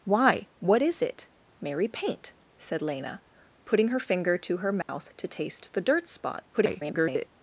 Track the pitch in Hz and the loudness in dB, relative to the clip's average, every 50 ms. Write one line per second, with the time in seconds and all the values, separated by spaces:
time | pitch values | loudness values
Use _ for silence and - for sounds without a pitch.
0 | _ 190 202 220 269 254 175 - - _ _ _ 170 175 208 247 277 330 339 - | _ 2 2 6 6 4 4 4 -4 _ _ _ 4 4 6 6 6 2 2 0
1 | - - - - - - _ _ _ _ _ _ - 147 143 151 196 - - - | -2 -2 -2 -8 -14 -14 _ _ _ _ _ _ -6 -4 0 0 -2 -2 -2 -4
2 | 392 403 - - - - - _ _ _ _ _ - - 175 160 156 151 143 135 | -4 -4 -4 -4 -10 -18 -20 _ _ _ _ _ -8 -6 -4 -4 -2 -4 -4 -6
3 | 135 117 - - _ _ _ - - _ _ _ _ - 226 202 220 233 247 254 | -8 -10 -10 -12 _ _ _ -20 -20 _ _ _ _ 2 4 4 4 4 2 -2
4 | - - 185 180 175 180 175 180 - - 175 180 190 196 202 190 - - 135 151 | 0 0 0 2 2 2 2 0 0 -2 -4 -2 0 -2 -2 -2 -4 -4 -8 -10
5 | - - - - - 180 - - 160 - - - - - - 202 - 254 294 339 | -10 -12 -10 -10 -8 -8 -6 -6 -4 -4 -4 -6 -6 -4 -4 -2 2 2 2 2
6 | 339 - - - - - - - - _ _ - 190 - - - 151 151 - 165 | 0 -6 -10 -6 -6 -8 -8 -8 -12 _ _ 2 2 2 0 -4 -8 -6 0 0
7 | 160 160 - 135 - _ _ _ | 0 0 0 -4 -4 _ _ _